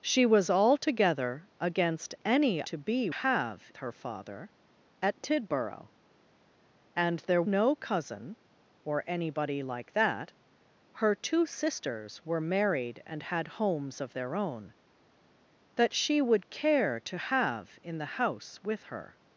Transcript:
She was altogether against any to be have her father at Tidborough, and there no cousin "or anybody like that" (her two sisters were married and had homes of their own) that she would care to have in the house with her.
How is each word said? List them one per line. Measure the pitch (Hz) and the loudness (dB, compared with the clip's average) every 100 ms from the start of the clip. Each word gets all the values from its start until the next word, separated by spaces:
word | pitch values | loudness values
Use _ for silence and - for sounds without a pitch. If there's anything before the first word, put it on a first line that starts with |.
She | - 262 | 0 4
was | 240 214 180 | 6 6 6
altogether | 185 220 285 - 226 190 143 123 135 175 _ | 4 6 4 2 2 2 2 -2 -4 -14 _
against | 175 165 170 160 - - | -2 2 2 0 -6 -8
any | 208 269 285 165 | 0 2 4 0
to | - 160 | -4 -6
be | 143 247 214 | -2 0 0
have | - 269 220 120 107 - - | -2 0 0 -2 -6 -16 -10
her | 127 | -10
father | - 127 101 101 101 185 _ _ _ _ _ | -8 -8 -8 -10 -12 -14 _ _ _ _ _
at | 196 - | -2 -2
Tidborough, | - 302 208 143 110 104 - _ _ _ _ _ _ _ _ _ _ | -2 -2 0 -2 -2 -8 -18 _ _ _ _ _ _ _ _ _ _
and | - 175 170 | 0 0 0
there | - 175 | 2 2
no | 175 196 226 | 4 2 2
cousin | 294 - 190 - 104 123 226 _ _ _ _ | 2 0 -2 -2 -10 -12 -16 _ _ _ _
"or | 160 147 - | -4 -4 -2
anybody | 175 165 151 143 143 | -4 -2 -2 -2 -4
like | 131 123 - | -4 -8 -4
that" | 208 220 107 151 _ _ _ _ _ _ - | 2 2 0 -8 _ _ _ _ _ _ 0
(her | 214 202 | 2 2
two | - 330 330 | 0 0 0
sisters | - 302 - - 113 107 - | 0 -4 -2 -6 -6 -10 -14
were | 160 165 160 | -4 -2 0
married | 190 208 151 120 117 | 2 2 0 -2 -8
and | - 156 | -10 -10
had | - 175 160 - | -4 -4 -4 -2
homes | 214 156 139 - | 0 0 -4 -6
of | 127 | -8
their | 131 127 175 | -6 -4 -4
own) | 196 120 98 - _ _ _ _ _ _ _ _ _ | -4 -6 -12 -20 _ _ _ _ _ _ _ _ _
that | - 233 | 2 2
she | - - 294 | 2 2 2
would | 247 214 - | 4 2 2
care | - 302 294 175 113 | 0 2 4 2 0
to | - 165 | -6 -8
have | - 262 180 117 90 - | -2 0 0 -2 -10 -16
in | 170 165 | -10 -8
the | 147 | -8
house | - 233 107 - - | -2 -2 -2 -12 -10
with | 202 214 | -6 -6
her. | - 110 55 _ _ | -8 -12 -12 _ _